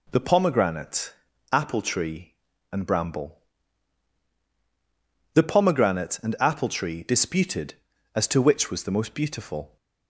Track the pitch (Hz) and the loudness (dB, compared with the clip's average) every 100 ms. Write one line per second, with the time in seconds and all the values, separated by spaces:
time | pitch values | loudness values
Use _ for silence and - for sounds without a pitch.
0 | _ 131 - 180 185 120 90 80 71 - | _ -2 2 2 4 2 0 -2 -8 -10
1 | - _ _ _ _ 135 151 113 - 95 | -10 _ _ _ _ 0 0 -4 -2 -4
2 | 80 80 90 _ _ _ _ 101 92 90 | -4 -6 -14 _ _ _ _ -6 0 0
3 | 82 76 73 _ _ _ _ _ _ _ | 0 -6 -10 _ _ _ _ _ _ _
4 | _ _ _ _ _ _ _ _ _ _ | _ _ _ _ _ _ _ _ _ _
5 | _ _ _ 156 156 202 196 135 107 92 | _ _ _ 2 4 4 4 4 2 2
6 | 85 - 110 107 143 - 120 - 90 82 | -4 -6 -6 0 0 2 -4 -4 -6 -6
7 | - 123 - 185 - 82 76 - _ _ | -2 0 0 0 0 -2 -8 -12 _ _
8 | _ 113 - 135 131 - - 90 - 98 | _ -4 2 4 4 2 -2 -6 -2 -2
9 | 110 - 147 - - 76 76 _ _ _ | -2 -4 -6 -6 -8 -10 -10 _ _ _